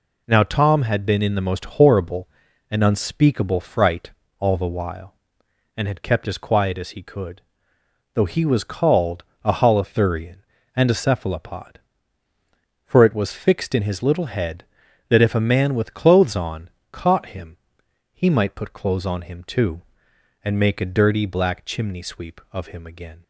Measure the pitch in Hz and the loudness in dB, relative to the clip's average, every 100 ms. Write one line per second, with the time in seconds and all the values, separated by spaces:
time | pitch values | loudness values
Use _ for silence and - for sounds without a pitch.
0 | _ _ - 113 107 - 151 151 117 104 | _ _ 2 2 4 2 2 2 0 -2
1 | 101 104 101 101 92 92 - - 147 110 | 0 0 0 -2 -2 -4 -8 4 6 6
2 | 82 90 - _ _ _ _ 107 104 101 | 2 -10 -10 _ _ _ _ 2 2 2
3 | - - 147 - 95 90 - - 98 87 | -6 2 2 2 -2 -4 -4 2 2 2
4 | - _ _ _ 98 92 90 87 87 92 | -12 _ _ _ -2 0 -4 -6 -8 -12
5 | 92 _ _ _ _ _ _ - 101 95 | -18 _ _ _ _ _ _ -8 -6 -8
6 | - 120 - - - 107 98 92 - - | -2 -2 -2 -8 -2 0 0 -6 -10 -14
7 | - 101 90 85 _ _ _ _ _ _ | -14 -12 -12 -14 _ _ _ _ _ _
8 | _ - 101 165 160 117 - - 165 107 | _ -4 -2 0 0 0 -2 -2 2 2
9 | 85 87 _ _ 110 98 120 104 92 - | 0 -8 _ _ -4 2 2 2 -2 -2
10 | 98 82 82 - _ _ _ - 127 110 | 0 -2 -10 -20 _ _ _ -2 0 0
11 | - 127 95 87 - 90 - - _ _ | 0 0 -2 -6 -10 -16 -16 -20 _ _
12 | _ _ _ _ _ _ _ _ _ 131 | _ _ _ _ _ _ _ _ _ 6
13 | 110 107 101 - - 185 - 123 104 95 | 6 4 -6 -2 0 0 -2 -4 -2 -4
14 | 127 156 147 101 85 82 _ _ _ _ | -2 -2 -4 -6 -6 -10 _ _ _ _
15 | _ 113 113 113 113 127 143 123 - - | _ 4 4 2 0 0 0 -2 -6 2
16 | 160 185 151 101 85 80 85 _ _ - | 6 6 4 0 -6 -10 -16 _ _ -4
17 | 180 185 - 95 82 80 _ _ _ _ | 0 0 -2 -16 -16 -20 _ _ _ _
18 | _ _ 185 139 101 - 104 - 101 92 | _ _ 0 2 0 -4 -12 -6 -4 -2
19 | 92 90 85 87 - - 120 82 _ _ | -4 -8 -10 -16 -6 -2 -2 -4 _ _
20 | _ _ _ _ 104 101 104 - 95 95 | _ _ _ _ -4 0 0 0 -4 2
21 | 104 107 104 92 90 90 - - 107 90 | 2 2 -4 -2 -4 -4 -10 -8 -6 -8
22 | 87 - 85 - _ 95 90 87 82 85 | -12 -14 -14 -16 _ -10 -10 -14 -16 -16
23 | 85 85 | -18 -18